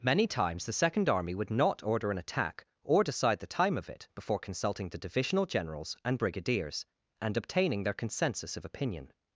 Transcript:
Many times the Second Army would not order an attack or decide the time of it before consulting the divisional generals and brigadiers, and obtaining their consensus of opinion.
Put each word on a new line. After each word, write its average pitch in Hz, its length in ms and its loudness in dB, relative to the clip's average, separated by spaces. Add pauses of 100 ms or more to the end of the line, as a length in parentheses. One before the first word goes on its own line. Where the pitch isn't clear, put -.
Many 151 220 4
times 87 400 0
the 113 80 -4
Second 170 360 2
Army 90 260 2
would 104 160 -2
not 135 320 2
order 110 260 0
an 98 80 0
attack - 460 -4 (200)
or 180 200 6
decide 120 340 2
the - 80 -10
time 180 320 0
of 87 100 -6
it - 280 -12
before 101 240 -2
consulting 101 500 -4
the 85 80 -8
divisional 135 480 0
generals 80 580 -4
and 127 140 2
brigadiers, 95 680 -2 (360)
and 107 160 0
obtaining 120 460 0
their 101 100 0
consensus - 640 -2
of 82 80 -8
opinion. 85 480 -6 (220)